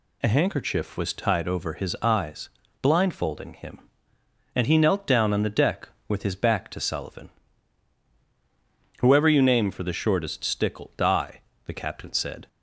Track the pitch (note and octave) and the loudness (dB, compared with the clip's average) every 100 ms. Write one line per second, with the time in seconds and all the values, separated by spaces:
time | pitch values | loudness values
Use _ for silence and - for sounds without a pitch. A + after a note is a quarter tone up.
0 | _ _ A#2 B2 F#3+ D3 - F2+ - - | _ _ 0 2 2 -2 -2 -4 -4 -4
1 | E2+ - - F2+ F2 F2+ E2+ - F#2+ - | -6 -2 -2 0 0 -2 -4 -4 -6 -2
2 | A#2 A2 D#2 - - _ _ _ C3+ E3 | 0 0 -2 -10 -18 _ _ _ 0 2
3 | F#3+ - E2+ D2+ D#2 - D#2 - _ _ | 0 0 -4 -4 -12 -12 -14 -14 _ _
4 | _ _ _ _ _ B2+ A#2 D#3+ D#3 G3+ | _ _ _ _ _ -2 2 4 4 2
5 | - B2 G#2+ G#2 G#2+ G#2 C3+ F2 - _ | 2 2 4 2 0 2 0 -2 -14 _
6 | _ G#2 G2+ F2+ A#2 G#2 - - - D2 | _ -2 -2 0 0 0 -4 -8 -6 -6
7 | C2+ - D#2 _ _ _ _ _ _ _ | -8 -14 -20 _ _ _ _ _ _ _
8 | _ _ _ _ _ _ _ _ _ _ | _ _ _ _ _ _ _ _ _ _
9 | B2 C#3+ D#3 D3 C3 B2 G2+ - F2 E2+ | 4 6 6 4 6 4 2 -2 -6 -2
10 | A2 F#2+ D#2 - - - G#2+ - - - | 0 0 -2 -8 -8 -2 -4 -4 -16 -2
11 | F#2 F#2 C#2+ - _ _ - - D#2 - | 0 0 -2 -12 _ _ -12 -8 -8 -10
12 | E2 - D2 - - _ | -8 -6 -6 -10 -16 _